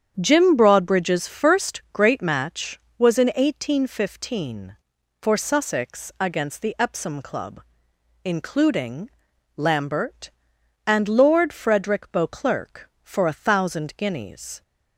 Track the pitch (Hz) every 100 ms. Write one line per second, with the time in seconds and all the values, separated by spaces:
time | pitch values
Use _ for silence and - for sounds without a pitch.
0 | _ - 180 311 370 269 214 202 175 190
1 | 175 180 - - 302 381 - - _ -
2 | 208 269 175 143 143 - - - _ _
3 | 240 226 247 - 285 - - 285 262 -
4 | 196 - - 233 139 110 92 107 _ _
5 | _ _ 220 214 - 294 - 139 123 -
6 | - _ 190 165 147 - 220 - 233 -
7 | 180 147 - 135 95 101 _ _ _ _
8 | _ _ 185 165 - 277 311 208 120 131
9 | 214 _ _ _ _ - 156 151 143 147
10 | 247 _ - _ _ _ _ _ - 214
11 | 208 220 285 330 339 - - 208 190 202
12 | - 180 165 - 269 147 - - - _
13 | _ - 170 147 - 202 185 165 151 -
14 | 202 160 98 82 - - _ _ _